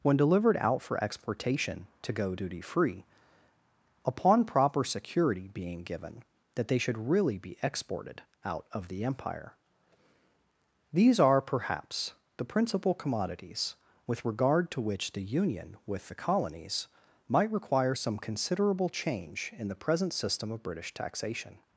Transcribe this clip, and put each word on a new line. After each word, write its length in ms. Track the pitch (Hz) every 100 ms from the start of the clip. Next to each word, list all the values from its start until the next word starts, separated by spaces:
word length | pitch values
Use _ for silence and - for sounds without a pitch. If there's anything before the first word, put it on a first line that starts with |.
When 160 | 143 139
delivered 400 | 147 190 226 -
out 240 | 107 131
for 200 | - -
exportation, 800 | 107 - - 104 123 139 - 87 92 _
to 100 | -
go 220 | 107 98
duty 280 | 92 92 87
free, 420 | - 165 151 92 - _ _ _ _ _ _ _ _ _ -
upon 400 | - 180 226 220
proper 400 | 135 139 143 127
security 640 | 104 - 175 160 92 95
being 320 | 101 87 85
given, 400 | 85 85 80 - - _ _ -
that 140 | 113
they 80 | 127
should 320 | - 113 113
really 280 | 190 175 95
be 200 | 92 -
exported 600 | 139 - - 90 52 - - _ 98
out 200 | 80 -
of 160 | 110 90
the 160 | 92
empire. 520 | 120 131 - 80 73 _ _ _ _ _ _ _ _ _ _ _ _ _ _
These 260 | 160 240 226
are, 220 | 135 135
perhaps, 720 | - 123 - 76 - - - - _ -
the 80 | 123
principal 480 | 214 226 196 190
commodities, 840 | 175 147 113 90 87 90 - - - _ _ -
with 180 | 117 120
regard 460 | 107 131 160 175
to 100 | -
which 300 | 107 98 -
the 100 | 104
union 540 | 98 139 196 90 82 95 -
with 220 | 98 -
the 80 | -
colonies 720 | - 190 87 80 - - - _ _ _ -
might 240 | 135 214
require 420 | 214 - 135 131
some 260 | 131 - 104
considerable 720 | - 107 - 180 208 185 180
change 640 | - - 110 87 - - 196
in 100 | 104
the 80 | 95
present 380 | - 170 185
system 380 | - 101 - 107
of 120 | 113
British 300 | 92 82 -
taxation. 640 | - - - 110 117 101 95 _